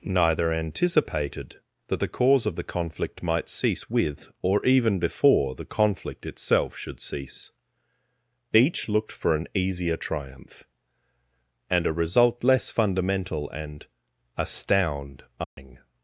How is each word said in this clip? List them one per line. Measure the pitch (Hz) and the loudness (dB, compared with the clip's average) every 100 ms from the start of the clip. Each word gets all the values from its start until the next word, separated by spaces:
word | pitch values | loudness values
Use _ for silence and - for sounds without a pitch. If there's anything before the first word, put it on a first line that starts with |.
Neither | 87 92 82 82 82 | 0 4 4 4 2
anticipated | 80 80 - 175 - - 80 71 - 69 - _ _ _ | 0 -2 -2 2 2 0 -4 -4 -6 -12 -16 _ _ _
that | 92 | -2
the | 98 | -2
cause | - 123 135 107 | 2 4 4 2
of | |
the | 85 | -4
conflict | 85 - 82 - 85 - | -4 -2 -2 -4 -6 -4
might | 82 82 - | -2 0 -2
cease | - 120 92 - | -2 0 0 -2
with | 117 82 73 - _ | 0 0 -2 -16 _
or | 92 101 | 0 2
even | - 131 117 95 | 4 4 4 2
before | 85 - 143 95 67 | -2 4 4 4 0
the | 65 | -6
conflict | 82 - 107 98 - 67 | -8 2 2 2 -6 -6
itself | 80 - - 104 69 - | -10 -10 0 2 2 -6
should | - 67 | -10 -8
cease. | - 73 67 - - _ _ _ _ _ _ _ _ _ _ | -6 -6 -6 -12 -14 _ _ _ _ _ _ _ _ _ _
Each | 110 135 - - | 4 4 0 0
looked | 107 - | 0 0
for | - 85 | -2 0
an | 78 - | 0 0
easier | 98 92 90 85 82 | -2 -2 -2 -2 -2
triumph | - 78 69 65 - - _ _ _ _ _ _ _ _ _ _ _ | -2 -4 -6 -14 -18 -20 _ _ _ _ _ _ _ _ _ _ _
and | 90 | 0
a | 82 | 0
result | 80 85 120 120 120 | -2 2 4 2 2
less | 123 131 - | 2 2 0
fundamental | - 107 92 92 98 90 78 73 | 0 0 0 0 -2 -2 -4 -4
and | 73 76 76 - _ _ _ _ - | -8 -10 -10 -16 _ _ _ _ -6
astound | 78 - - 98 85 71 71 67 - _ | -4 -6 0 2 2 -2 -8 -14 -20 _
ing." | 85 - 65 65 _ _ | -10 -10 -18 -20 _ _